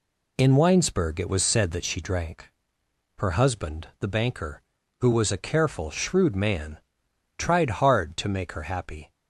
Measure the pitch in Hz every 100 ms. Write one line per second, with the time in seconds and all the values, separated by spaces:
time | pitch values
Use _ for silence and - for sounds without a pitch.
0 | _ _ _ - 131 135 170 185 151 -
1 | 82 78 71 95 - 117 95 85 - -
2 | - 92 82 - - _ _ _ _ _
3 | _ - 101 80 135 110 85 78 - _
4 | 104 107 120 - 78 - _ _ _ _
5 | 123 117 104 98 - 156 156 - 78 -
6 | - 180 185 95 104 87 78 78 _ _
7 | _ _ _ - - 175 143 104 139 120
8 | 80 - 104 95 90 85 78 92 - 78
9 | 76 _